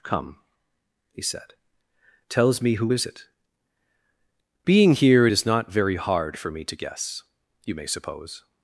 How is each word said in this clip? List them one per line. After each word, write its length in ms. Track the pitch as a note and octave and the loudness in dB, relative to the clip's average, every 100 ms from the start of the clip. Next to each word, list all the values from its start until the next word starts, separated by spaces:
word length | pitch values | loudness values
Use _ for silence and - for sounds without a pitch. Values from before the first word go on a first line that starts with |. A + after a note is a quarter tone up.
'Come,' 360 | - F2 C2 D2 _ _ _ _ _ _ _ | -4 -6 -6 -18 _ _ _ _ _ _ _
he 100 | - | -10
said, 320 | - - - _ _ _ _ _ _ _ _ | -10 -10 -18 _ _ _ _ _ _ _ _
'tells 320 | - A#2+ A#2 | 0 2 2
me 140 | A#2+ | -2
who 200 | A2 A#2 | -2 -2
is 160 | B2 - | -2 -4
it? 180 | - - _ _ _ _ _ _ _ _ _ _ _ _ _ | -12 -20 _ _ _ _ _ _ _ _ _ _ _ _ _
Being 300 | - G3+ G3+ | 2 6 6
here, 320 | C#3+ C#3 B2+ A#2 | 6 6 6 6
it 60 | |
is 140 | G2+ | 2
not 260 | A2+ A2+ A2 | 0 -2 -2
very 260 | G2+ G2 F2+ | -2 -2 -2
hard 420 | - F2+ D#2 - | -2 -2 -4 -10
for 120 | E2+ | -12
me 140 | D#2 | -10
to 120 | D#2 D#2+ | -12 -12
guess, 460 | C#2+ - - - _ _ _ _ | -14 -10 -12 -12 _ _ _ _
you 100 | - | -12
may 120 | D#2+ D2+ | -12 -10
suppose. 580 | - - D2 E2 - _ _ | -10 -10 -14 -16 -20 _ _